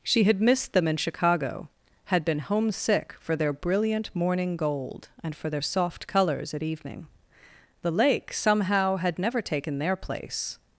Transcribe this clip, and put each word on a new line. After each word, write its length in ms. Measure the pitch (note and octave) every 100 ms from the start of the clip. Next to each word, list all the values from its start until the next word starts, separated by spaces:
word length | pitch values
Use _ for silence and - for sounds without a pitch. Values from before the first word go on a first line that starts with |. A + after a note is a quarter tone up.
She 200 | - A3+
had 180 | G3+ G3
missed 320 | A3+ B3+ -
them 140 | F#3 E3
in 100 | D#3
Chicago; 720 | - - E3+ E3+ C3+ - - _ _ _
had 200 | - F3+
been 140 | D#3+ D3
homesick 720 | - G#3 A3 G3+ - G3 - -
for 160 | -
their 180 | D#3+ D3+
brilliant 560 | C#3+ F3 G3 A3 A3 G#3+
morning 440 | F3+ F3 F3+ F3+ F3
gold 520 | D3+ C#3+ C3 - - -
and 120 | E3
for 140 | D3 D#3
their 120 | D3
soft 460 | C#3+ F#3+ F3 - -
colors 460 | G3 F#3 C3+ D3
at 100 | D3+
evening. 460 | D#3+ D#3+ - - D#3 _ _ _ - - _ _
The 100 | F3
Lake, 400 | E3 C#4 G#3+ -
somehow, 640 | - G#3+ G#3+ F#3+ G3+ F#3+ F#3+
had 220 | F3+ E3+
never 240 | G3 B3
taken 360 | - D3 D#3 C#3
their 180 | D#3 F#3+
place. 640 | - - - - - - _